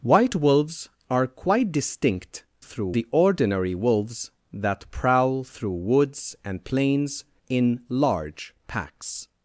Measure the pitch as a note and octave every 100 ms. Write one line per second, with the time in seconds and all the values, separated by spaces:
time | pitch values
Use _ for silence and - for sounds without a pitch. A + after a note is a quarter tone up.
0 | A#2+ F3 B3 F#3 D3 C#3 D3+ E3 - _
1 | _ B2+ C3 - F3 A3 A3 D3 - -
2 | C3+ F#2 - - _ _ - - G2 A#2
3 | A2+ D3+ F#3+ F#3 A2 G2 F#2 F2+ A#2+ G#2+
4 | G#2+ A#2 - _ _ G2+ G2+ G2 - -
5 | B2+ B2+ C3 C3 C3 - G#2+ F2+ F#2 C3+
6 | C#3+ C#3 - - G2+ F#2 - C3 C#3 C#3
7 | C#3+ - - _ _ B2+ A#2+ A#2+ _ B2+
8 | C#3+ F2+ D#2 - - _ - - D2+ _
9 | - - - _